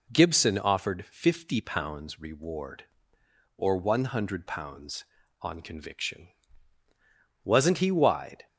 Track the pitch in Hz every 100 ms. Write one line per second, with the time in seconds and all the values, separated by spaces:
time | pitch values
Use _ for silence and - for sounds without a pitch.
0 | _ 127 170 156 117 98 101 95 104 87
1 | - - 165 165 - 120 - - 76 73
2 | 76 - 78 78 80 78 69 65 - _
3 | _ _ _ _ _ _ 98 92 95 113
4 | 131 120 101 95 - - 73 71 73 -
5 | - _ _ _ 87 82 - 80 73 -
6 | - - 87 _ _ - _ _ _ _
7 | _ _ _ _ - 117 147 185 190 180
8 | 135 73 67 - -